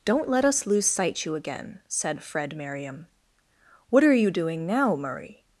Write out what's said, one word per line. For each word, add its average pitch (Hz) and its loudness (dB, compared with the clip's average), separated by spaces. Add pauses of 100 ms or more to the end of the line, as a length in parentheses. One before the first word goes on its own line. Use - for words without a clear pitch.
Don't 285 0
let 262 2
us 277 2
lose 208 2
sight - 0
you 156 -4
again," - -10
said - -6
Fred 147 -6
Merriam. 139 -10 (840)
"What 269 8
are 302 8
you 220 4
doing 165 -2
now, 226 2
Murray? 139 -10 (160)